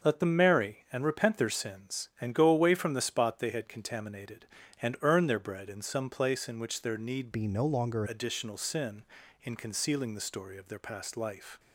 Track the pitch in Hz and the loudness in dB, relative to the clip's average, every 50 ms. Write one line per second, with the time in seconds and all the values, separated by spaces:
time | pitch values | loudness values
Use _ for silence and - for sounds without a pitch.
0 | - 156 147 - 175 170 165 170 180 185 175 135 104 101 104 - _ _ - 127 | 4 2 2 4 0 2 6 6 8 8 8 6 4 0 -6 -14 _ _ -6 -2
1 | 135 156 151 - - 220 214 - 120 107 - - - 107 95 95 98 - - - | -2 -2 2 4 2 2 4 2 0 0 0 -4 -6 -8 -10 -14 -12 -10 -8 -8
2 | - - _ - 120 120 117 160 160 160 160 156 170 170 180 - - 170 139 127 | -8 -10 _ -8 -8 -2 4 6 8 8 8 8 6 4 4 2 2 -2 0 0
3 | - - - - 117 113 - - 123 113 117 117 107 - - 113 104 - 120 110 | -2 0 2 2 2 2 2 -2 -4 -2 -2 -4 -8 -8 -12 -12 -8 -8 -8 -8
4 | 107 104 101 98 101 - 104 - - _ - - - - - _ - 120 123 - | -8 -10 -12 -12 -14 -16 -16 -18 -20 _ -20 -20 -20 -20 -10 _ -4 -4 -2 2
5 | - 143 160 180 175 147 117 104 - 104 95 95 98 101 98 104 104 - - 139 | 2 4 6 6 4 4 2 0 0 -6 -8 -8 -10 -12 -12 -10 -10 -4 -4 -4
6 | 131 127 - - 131 131 131 - - - 117 113 117 113 - - - 120 113 110 | -4 -4 -2 0 0 0 0 -2 -4 -8 -8 -8 -6 -6 -6 -6 -4 -4 -4 -4
7 | 113 120 131 135 127 117 - 117 110 104 98 104 131 156 147 123 120 117 113 113 | -4 -4 -4 -6 -6 -6 -4 -2 -2 0 0 0 0 2 2 0 0 0 0 -2
8 | 104 104 113 110 123 117 - - - 110 101 - - - - 160 139 110 104 104 | -2 -2 -4 -4 -4 -4 -4 -4 -6 -8 -8 -6 -6 -4 -2 -2 -4 -4 -6 -10
9 | - _ - - - - _ _ - 127 120 - - 113 98 - - 156 147 139 | -16 _ -20 -20 -20 -20 _ _ -8 -8 -8 -8 -8 -6 -4 -4 0 0 0 0
10 | 131 117 107 101 - - - 107 95 95 95 98 95 - 107 101 - - 113 98 | -2 -4 -6 -6 -8 -8 -8 -8 -10 -10 -14 -14 -12 -12 -12 -12 -10 -10 -10 -8
11 | 95 - - 117 113 110 101 95 - - - - _ _ | -10 -8 -6 -4 -4 -4 -6 -8 -16 -18 -20 -20 _ _